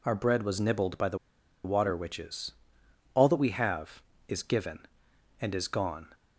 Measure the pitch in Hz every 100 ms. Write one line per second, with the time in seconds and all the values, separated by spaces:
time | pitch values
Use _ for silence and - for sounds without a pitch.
0 | - 104 120 120 104 95 107 104 92 -
1 | 98 95 _ _ _ _ 92 101 101 85
2 | 85 - 80 - - - _ _ _ _
3 | _ - 139 131 135 98 113 82 78 -
4 | _ _ - 98 - 117 87 78 - _
5 | _ _ _ _ 107 95 - 107 95 80
6 | 78 - _